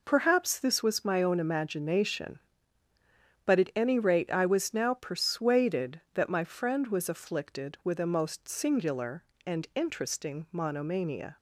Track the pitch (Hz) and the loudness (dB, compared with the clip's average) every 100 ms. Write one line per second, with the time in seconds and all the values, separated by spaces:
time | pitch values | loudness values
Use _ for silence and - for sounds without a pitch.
0 | - 285 330 359 - - 262 - 220 214 | 2 4 6 4 2 -2 0 2 0 0
1 | 202 185 180 175 160 160 156 156 151 185 | 0 2 2 2 0 -2 -2 -4 0 0
2 | 208 - - - _ _ _ _ _ _ | 0 -4 -8 -14 _ _ _ _ _ _
3 | _ _ _ _ - 185 185 - 240 254 | _ _ _ _ 4 4 4 2 2 4
4 | 202 170 - 185 185 196 190 220 240 254 | 4 4 4 0 2 2 0 0 0 -2
5 | - 180 - - 233 247 247 143 127 160 | -6 -4 -4 0 2 4 4 0 -4 -8
6 | _ - - 175 170 - 247 277 254 190 | _ -4 0 -2 -4 -4 -2 -2 0 -2
7 | 170 165 - 165 143 143 139 - 180 170 | -2 -8 -4 -6 -4 -8 -10 -6 -4 -2
8 | 175 170 156 - - - 294 277 165 131 | 0 0 -2 -6 -10 -4 0 0 0 -2
9 | 120 156 _ _ - 165 160 - 330 - | -4 -8 _ _ -4 -4 -4 -4 -4 -4
10 | 127 - 156 143 160 175 160 143 151 185 | -6 -4 -6 -8 -8 -4 -4 -4 -4 -2
11 | 170 117 - - | -2 -4 -8 -14